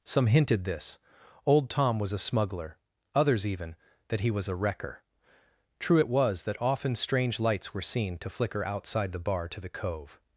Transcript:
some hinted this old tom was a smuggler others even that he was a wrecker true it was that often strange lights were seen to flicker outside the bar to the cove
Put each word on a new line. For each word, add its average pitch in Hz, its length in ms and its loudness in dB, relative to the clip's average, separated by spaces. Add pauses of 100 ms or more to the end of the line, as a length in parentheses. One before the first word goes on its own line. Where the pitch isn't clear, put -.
some 131 240 4
hinted 117 360 4
this 90 340 -4 (480)
old 143 240 4
tom 123 300 0
was 101 140 -2
a 104 40 0
smuggler 95 600 -2 (380)
others 135 300 4
even 87 300 -4 (320)
that 110 140 -2
he 113 100 2
was 101 160 -2
a 95 80 -2
wrecker 92 480 -4 (760)
true 170 200 4
it 151 100 4
was 120 360 0
that 107 180 -4
often 131 340 0
strange 127 440 0
lights 113 340 0
were 95 80 -4
seen 95 360 -2
to - 120 -8
flicker 107 360 -4
outside 101 480 -2
the 90 80 -6
bar 87 280 -2
to - 120 -10
the 90 100 -10
cove 82 500 -8 (160)